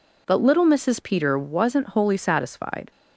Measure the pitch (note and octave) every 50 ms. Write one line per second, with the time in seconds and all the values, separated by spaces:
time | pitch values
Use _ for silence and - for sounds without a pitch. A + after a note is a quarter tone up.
0 | _ _ _ _ _ - F#3 - G#3+ C4 D4+ E4+ F4+ D#4+ D4 C4+ - C4 A#3 -
1 | _ - G3 F3+ D3+ C#3+ C3+ C#3 C#3 C#3+ D3+ E3+ A3 B3 A#3+ C#4+ B3 - - A3
2 | G#3 G#3 G3 G3 - - E3 D3 C3 - - - - - - - - - _ _
3 | _ _ _